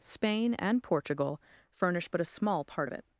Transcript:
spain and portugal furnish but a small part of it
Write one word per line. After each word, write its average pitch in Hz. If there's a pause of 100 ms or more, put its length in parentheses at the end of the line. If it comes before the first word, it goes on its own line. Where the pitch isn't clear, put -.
spain 226
and 226
portugal 143 (300)
furnish 175
but 170
a 170
small 185
part 143
of 127
it - (140)